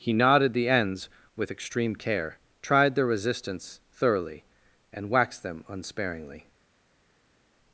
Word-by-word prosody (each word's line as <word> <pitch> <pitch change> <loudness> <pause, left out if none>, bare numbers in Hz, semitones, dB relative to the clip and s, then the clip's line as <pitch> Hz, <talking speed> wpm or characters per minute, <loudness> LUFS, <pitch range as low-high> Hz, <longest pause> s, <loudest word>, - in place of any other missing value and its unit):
He 115 - -1
knotted 135 +3 +6
the 120 0 0
ends 100 -8 +2 0.3
with - - -5
extreme 115 -3 -3
care, - - -4 0.2
tried 140 -1 +5
their 140 - +3
resistance 110 -5 -4
thoroughly, - - -1 0.5
and 100 +1 -10
waxed 125 -2 +2
them 85 -4 -9
unsparingly. 90 -5 -9
115 Hz, 115 wpm, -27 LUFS, 95-125 Hz, 0.5 s, knotted